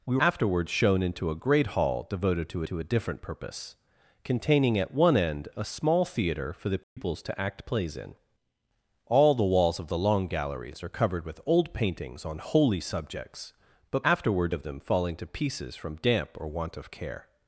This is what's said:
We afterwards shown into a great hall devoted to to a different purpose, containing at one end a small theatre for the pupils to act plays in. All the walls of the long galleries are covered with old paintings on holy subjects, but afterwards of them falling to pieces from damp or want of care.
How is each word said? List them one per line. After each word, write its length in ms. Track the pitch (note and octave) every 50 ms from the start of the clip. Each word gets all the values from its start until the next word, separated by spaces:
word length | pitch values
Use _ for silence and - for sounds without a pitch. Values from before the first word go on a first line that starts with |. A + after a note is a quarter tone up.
| _
We 140 | - B2
afterwards 540 | C3 D3 F3 - - A#2+ G2+ F2+ F2 E2+ -
shown 320 | - - A#2 G#2 F#2+ F#2 F#2
into 260 | F2+ E2+ - F#2+ E2
a 60 | D#2+
great 320 | D#2+ - B2+ C#3+ D3+ C3+
hall 400 | G2+ - F#2+ D#2+ C#2 B1+ A#1+ - -
devoted 380 | G2+ F2 F#2 F#2+ F2+ E2+ E2 -
to 140 | - F2+ D#2+
to 140 | - F#2+ E2
a 60 | D#2
different 360 | - A#2+ A2+ - - D2+ -
purpose, 540 | - - D#2 _ - - - - - - - _ _ _ _ _ _ _ _ _
containing 560 | _ - B2+ A#2 - - D3+ D3 C3+ B2 A2+ G2+
at 160 | F#2 - -
one 220 | C3+ E3 F3 D3
end 320 | G#2 F2 D#2+ D2+ D2 D2 - -
a 80 | - G#2
small 400 | - - - D#3 D#3 E3 F3+ F3+
theatre 480 | - - B2 G2 E2+ D2+ D2+ C2+ D2
for 160 | F2 - - G#2
the 100 | F#2+ F2+
pupils 420 | _ _ _ B2+ - F#2 D#2+ -
to 180 | - - - -
act 260 | G2 G2+ - - -
plays 300 | - G#2+ A2 F2+ D#2+ C2
in. 180 | B1 G1+ G1+ - _ _ _ _ _ _ _ _ _ _ _ _ _ _ _ _ _ _
All 280 | _ A2+ C3+ D3 D3+ C#3+
the 80 | A#2+
walls 380 | G#2 F#2+ F#2 F#2 F2 E2+ F2 -
of 80 | F2 D#2
the 100 | F2+ E2
long 300 | F#2 G#2 G#2+ G2 F#2+ E2+
galleries 560 | F2 D#2 D2 C#2+ C#2 B1+ A#1+ B1 - - F2
are 40 | E2
covered 360 | - - A2+ G2 F2+ E2+ D#2+
with 160 | E2 D2+ - -
old 300 | C#3 E3 F3 E3+ - -
paintings 500 | B2 A2+ F#2+ D#2+ - D2+ B1+ B1+ - -
on 140 | D#2+ D#2 -
holy 400 | - - - D#3 D3+ A#2+ G2+ E2+
subjects, 760 | - - - E2+ D#2 - - C#2+ B1+ - - - - - _ _ _ _ _ _ _ _
but 160 | - C3+
afterwards 540 | - D3 E3+ - - A#2+ G2+ F2+ F2 E2+
of 140 | E2+ D2+ C2+
them 160 | D2+ C#2 C#2
falling 340 | - - A2 F#2 F2 F2 E2
to 100 | - F2
pieces 500 | - - - D3+ C#3 - - C#2 B1 -
from 180 | - - E2 D#2
damp 340 | D#2 - A#2+ A#2+ G2+ D2 - _
or 140 | - D#2 D#2
want 280 | D2+ E2 E2 D#2+ -
of 140 | D2+ - -
care. 380 | - - F2 C#2 A#1 - - _ _ _ _